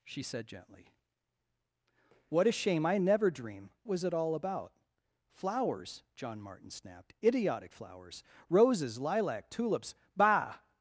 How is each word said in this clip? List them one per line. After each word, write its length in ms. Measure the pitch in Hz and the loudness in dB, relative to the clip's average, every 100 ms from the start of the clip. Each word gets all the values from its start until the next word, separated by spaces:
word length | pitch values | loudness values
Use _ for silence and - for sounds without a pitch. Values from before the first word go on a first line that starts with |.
she 180 | - - | -10 -10
said 240 | 127 123 113 | -8 -8 -10
gently. 460 | 98 90 98 - _ _ _ _ _ _ _ _ _ _ _ _ _ _ | -16 -18 -20 -20 _ _ _ _ _ _ _ _ _ _ _ _ _ _
"What 180 | 160 202 | 2 4
a 40 | |
shame! 340 | 220 208 165 | 2 0 2
I 120 | 160 202 | 2 2
never 320 | 180 208 208 | 4 4 2
dream. 400 | 135 113 98 101 _ 233 | 0 -10 -12 -18 _ -6
Was 160 | 185 | -2
it 100 | 175 | -2
all 220 | 165 160 | -2 -2
about?" 380 | 156 190 180 87 _ _ _ _ _ _ | -2 -4 -6 -8 _ _ _ _ _ _
"Flowers!" 760 | - 185 240 220 113 - - _ | -8 -4 -2 -2 -2 -8 -16 _
John 260 | - 123 107 | -12 -10 -10
Martin 300 | 101 92 98 | -12 -16 -16
snapped, 420 | - 101 87 - - | -16 -16 -20 -20 0
"idiotic 500 | 214 254 190 113 92 | 2 2 -2 -2 -8
flowers! 500 | - 98 92 90 - _ - - | -18 -18 -16 -18 -18 _ -20 2
Roses, 500 | 175 254 226 131 110 | 6 8 6 -2 -4
lilac, 500 | 143 208 180 110 - | -2 0 -2 -4 -8
tulips! 440 | - 233 147 - - _ | -4 0 -2 -4 -18 _
Bah! 440 | - 208 196 113 - _ _ | 4 6 6 0 -10 _ _